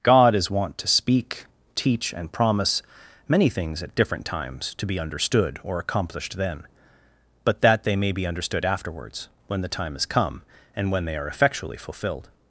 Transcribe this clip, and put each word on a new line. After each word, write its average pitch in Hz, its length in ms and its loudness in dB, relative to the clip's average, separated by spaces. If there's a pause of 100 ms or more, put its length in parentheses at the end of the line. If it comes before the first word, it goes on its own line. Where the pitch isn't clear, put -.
God 123 300 8
is 95 160 0
wont 98 300 -2
to - 80 -6
speak, - 580 0 (300)
teach, - 360 0
and 82 200 -8
promise, 107 500 2 (460)
many 165 220 4
things 80 340 -4
at 76 100 -12
different - 320 0
times, 65 540 -6
to 101 80 -4
be 95 120 -2
understood, 80 640 0
or 90 140 -4
accomplished - 600 -4
then; 87 260 -4 (840)
but 110 160 2
that 113 220 6
they 101 120 0
may 98 160 0
be 92 140 -4
understood 87 400 -4
afterwards, 82 640 -6 (160)
when 98 160 -4
the 90 60 -4
time 80 280 -6
is - 120 -6
come, 76 340 -2 (340)
and 98 160 0
when 92 140 0
they 80 100 -4
are 73 120 -4
effectually - 500 0
fulfilled. - 540 -8 (180)